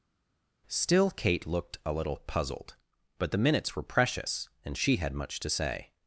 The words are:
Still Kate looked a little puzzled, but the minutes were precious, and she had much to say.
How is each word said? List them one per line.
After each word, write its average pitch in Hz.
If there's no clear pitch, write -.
Still 185
Kate -
looked 85
a 78
little 76
puzzled, -
but 82
the 98
minutes 123
were -
precious, -
and 71
she 131
had 76
much 69
to 82
say. 60